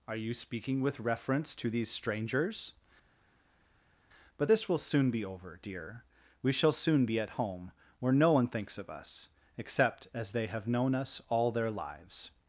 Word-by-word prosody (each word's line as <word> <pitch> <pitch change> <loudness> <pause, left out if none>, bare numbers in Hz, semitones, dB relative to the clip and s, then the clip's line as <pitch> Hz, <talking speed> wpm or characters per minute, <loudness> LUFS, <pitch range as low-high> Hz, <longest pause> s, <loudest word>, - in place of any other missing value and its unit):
"Are 110 - -5
you 110 +1 -4
speaking 120 +3 -4
with 140 +1 0
reference 130 +6 -1
to 120 - -2
these 115 -1 -2
strangers? 130 - -2 1.6
But - - 0
this 220 -2 +5
will 170 - +4
soon 140 -3 +3
be 110 -3 -2
over, 90 -2 -12
dear. 105 +5 -10 0.4
We 130 - +3
shall 155 +4 +5
soon 150 -5 +4
be 115 0 0
at 105 - -4
home, 95 -6 -5 0.3
where 130 +1 +3
no 160 +4 +7
one 130 -5 +6
thinks 110 -5 -5
of - - -10
us - - -7 0.3
except - - +2
as 115 -4 -5
they 115 -2 -1
have 110 0 -7
known 125 +2 +2
us 130 0 -2
all 120 +1 +2
their 115 -1 0
lives. 105 - -7
120 Hz, 175 wpm, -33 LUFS, 110-135 Hz, 1.6 s, no